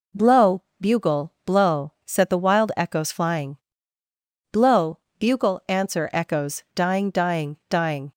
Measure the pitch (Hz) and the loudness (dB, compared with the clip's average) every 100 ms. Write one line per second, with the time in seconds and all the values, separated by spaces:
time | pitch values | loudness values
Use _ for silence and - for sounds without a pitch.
0 | _ 196 226 254 202 185 _ _ 196 233 | _ 0 4 6 4 2 _ _ 0 0
1 | 175 147 147 _ - 190 190 151 143 _ | 0 -2 -6 _ 0 2 2 0 -6 _
2 | - - 185 180 185 208 220 - 170 165 | -6 -2 0 0 2 2 0 -4 -4 -4
3 | 156 - 170 170 139 143 _ _ _ _ | -6 -4 -4 -2 -6 -14 _ _ _ _
4 | _ _ _ _ _ 214 254 226 160 165 | _ _ _ _ _ 2 4 4 0 -6
5 | _ _ 220 254 214 185 - 190 196 175 | _ _ 0 0 0 -2 -4 -2 -2 -4
6 | 151 170 170 151 143 - _ - 180 190 | -4 -4 -4 -4 -4 -8 _ -4 -2 0
7 | 196 180 175 170 147 151 _ - 165 147 | -2 -2 -2 -2 -6 -10 _ -2 -2 -4
8 | 139 | -8